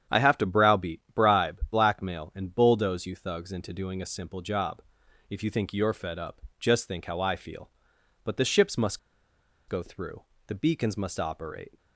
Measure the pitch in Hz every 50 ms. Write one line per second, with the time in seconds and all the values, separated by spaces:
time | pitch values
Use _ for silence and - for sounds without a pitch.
0 | _ _ - 110 131 139 143 - 110 95 90 107 107 107 107 98 92 87 78 -
1 | _ _ _ - 110 107 104 95 87 80 - - - - - 110 110 107 101 -
2 | 98 92 87 80 78 87 _ 98 95 90 - - 120 120 120 104 107 95 92 87
3 | - 92 92 - _ 95 87 82 85 92 95 90 85 - 90 87 95 92 95 92
4 | 87 - - - 90 82 - 92 90 - 104 101 92 80 - - _ _ _ _
5 | _ _ _ _ _ _ 101 - 107 107 - 113 98 - - 101 104 110 110 -
6 | - 87 82 87 85 78 - _ - - _ _ - 117 120 113 - - 95 87
7 | - - 85 87 92 95 92 - - 85 82 80 80 _ _ _ _ _ _ _
8 | _ _ _ _ _ - 107 - 127 - - 208 196 - - - 113 101 - -
9 | _ _ _ _ _ _ _ _ _ _ _ _ _ - - 90 87 - - -
10 | 90 78 80 - _ _ _ _ _ - 104 101 - 160 165 - 123 110 98 107
11 | 98 92 - - 87 80 78 - 80 78 - 50 - - _ _ _ _ _